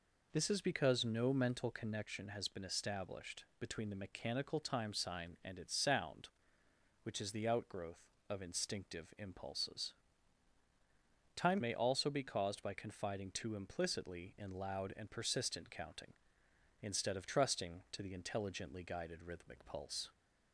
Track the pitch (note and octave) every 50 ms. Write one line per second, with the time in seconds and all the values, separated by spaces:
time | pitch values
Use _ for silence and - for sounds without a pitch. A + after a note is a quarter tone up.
0 | _ _ _ _ _ _ - D3+ - - G3+ F#3+ - F#3 E3+ - D3 C3+ B2+ A2+
1 | B2 A#2 A2 A2+ A#2+ B2+ C#3 C3+ B2+ B2 B2 - - A#2 - - - A2 G#2+ G#2+
2 | G#2 - - - G2 G2+ G2+ G#2+ F#2+ - - G2 F#2+ F2+ - - - G#2 G2+ G2
3 | F#2 - - - - - - - - _ _ _ A#2 - - - A2+ G#2 G2+ G2
4 | G2+ - - - - A2+ A#2+ C3 C#3 - - D3+ - - - A#2+ A2 G#2 G2+ -
5 | - F#2+ F2 F2 E2+ F2 - - - F#2+ F#2 F2+ E2 - - - - C#3 C#3 A2+
6 | F2 D2 G1+ - - - _ _ _ _ _ _ _ _ _ _ _ _ _ _
7 | _ A#2 - - A2+ G2 G#2 A2 G#2+ A2+ A#2+ A#2+ - _ - F#2+ E2+ E2 F2 -
8 | - - _ _ _ _ G#2 G2 G2 E2+ E2 - - - A2+ G2+ F2+ _ - E2+
9 | D#2+ - - - G#2 F#2+ F2 - - C#2 D2+ - - - - - - - - _
10 | _ _ _ _ _ _ _ _ _ _ _ _ _ _ _ _ _ _ _ _
11 | _ _ - _ _ _ _ - - F3 F#3+ G3+ A#2+ A#2 - - A#2 B2 C3 -
12 | - D3 C#3 C#3+ C3 - - A2 G2 G2+ G2+ - - G2+ G2 - - A2+ - -
13 | - G2+ G2 F#2+ G2 F#2+ - - - A2+ G#2+ G2+ G2 - - - F3+ F3+ - -
14 | - - F2+ E2+ F2 G2+ - - G#2 F#2+ F#2 F#2 F#2+ G2 F#2+ F#2+ F#2+ F#2+ - -
15 | A2 - - A#2 A2 - - C3+ - - - F#2 - - - - D#2+ D#2 D2+ -
16 | - - - _ _ - _ _ _ _ - _ - - _ _ - G#2 F#2 -
17 | - G#2 F#2+ F#2+ - - - C#3+ C3+ - - - F#2+ F2 E2+ F2+ - _ - -
18 | G2+ F#2+ F#2+ F#2 F2 - - A#2 G#2 G2 F#2 - G2 C#2 C2 F#2 F2 - F#2 F2
19 | E2+ E2 E2+ E2 E2+ F2 E2+ E2+ - - - - - - - - - - - -
20 | - - _ _ _ _ _ _ _ _